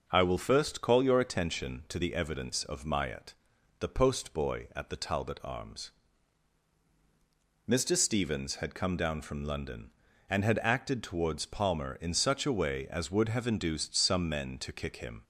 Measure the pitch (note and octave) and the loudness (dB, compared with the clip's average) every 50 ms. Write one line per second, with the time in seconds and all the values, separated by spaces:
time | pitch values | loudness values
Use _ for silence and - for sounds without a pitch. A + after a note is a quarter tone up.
0 | _ _ - F2+ F#2 F2+ F#2 F2 - - B2+ C#3+ D3+ - - - - - A#2 B2+ | _ _ 4 4 6 6 4 0 4 4 4 4 4 0 -6 -4 2 4 6 6
1 | C3+ C3 B2+ B2+ B2 - - G2 F2 E2 - - - C2 B1+ B1+ - - - F2+ | 6 6 4 4 4 2 0 -2 0 0 -2 -4 -6 -6 -6 -8 -10 -8 -2 -2
2 | F2 E2+ - D#2+ E2 D2+ D#2 C2 C2 B1 - - - - - C2 C#2+ D2+ D2 C#2+ | -2 0 0 -2 -2 -2 -4 -6 -6 -4 -4 -4 -4 -4 -8 -6 -2 -2 0 0
3 | C#2 B1+ G#1 G1+ - - - _ _ _ _ _ _ _ _ _ - E2+ - - | 0 -2 -6 -10 -14 -18 -20 _ _ _ _ _ _ _ _ _ -6 -2 4 4
4 | C3 C3+ B2 - - - _ D#2+ D2 C2+ B1+ A#1+ A1+ - - C#2+ - _ D#2+ - | 4 4 4 0 -8 -6 _ 0 0 0 -2 -4 -8 -8 -10 -10 -8 _ -8 -8
5 | - - E2 C#2+ C2 - C#2 - - C#2 B1+ A1+ A1 G#1+ A1 - - - _ _ | -4 -2 -2 -2 -2 -4 -8 -8 -8 -8 -8 -8 -10 -12 -14 -14 -14 -16 _ _
6 | _ _ _ _ _ _ _ _ _ _ _ _ _ _ _ _ _ _ _ _ | _ _ _ _ _ _ _ _ _ _ _ _ _ _ _ _ _ _ _ _
7 | _ _ _ _ _ _ _ _ _ _ _ _ _ - A#2 C3 - - F3 E3+ | _ _ _ _ _ _ _ _ _ _ _ _ _ 2 2 2 4 2 2 2
8 | - - A#2 G#2 F2 C#2 D2+ C2+ C2+ C#2 - - - C#2+ - - F#2+ F#2 F2+ E2 | 4 4 4 2 2 2 0 -2 -2 -6 -6 -4 -6 -6 -4 -4 -2 -2 0 0
9 | F2 D#2+ D#2 D2+ D2+ - D2+ C#2+ C#2+ D2 D2 C#2+ C#2 C2 B1 A1+ A1 - _ _ | 0 -2 -2 -4 -6 -6 -6 -6 -4 -4 -4 -4 -4 -8 -10 -12 -14 -18 _ _
10 | _ _ _ _ _ - G2 G2+ G2 A2+ A2 G#2 - A2+ A#2+ C3 - - C#3 A2+ | _ _ _ _ _ -2 0 2 4 2 2 2 2 2 0 0 0 -2 -4 -4
11 | - - F#2+ E2+ E2 D#2+ D#2 C#2 - - - - G#2 F#2+ F2 D#2 C#2 C2+ B1+ - | -2 -6 -2 0 2 0 0 -2 -6 -8 -2 0 2 2 2 0 -2 -6 -6 -6
12 | D#2+ F2 E2+ - - C3+ C#3 - - D3+ B2+ F#2 E2 C#2+ C2+ C2+ C2+ - - E2+ | -4 -2 0 2 2 2 0 0 0 0 2 2 2 0 0 -2 -4 -4 -4 -4
13 | E2 - F#2 G#2+ A2+ A2+ A2+ B2 A2+ A#2+ A2 G2 F#2 E2 D#2 D2 - - - - | -4 0 2 2 2 2 0 -2 0 0 0 2 2 0 0 0 -4 -2 0 0
14 | - - F#2+ F#2 F2 D#2+ D2+ D2 C2+ C2 C2 C2+ - - - - - D#2+ - - | 2 4 2 2 2 0 -2 -2 -4 -6 -8 -8 -10 -10 -8 -8 -8 -8 -8 -8
15 | - A#1+ A#1 A1 - | -10 -10 -12 -12 -16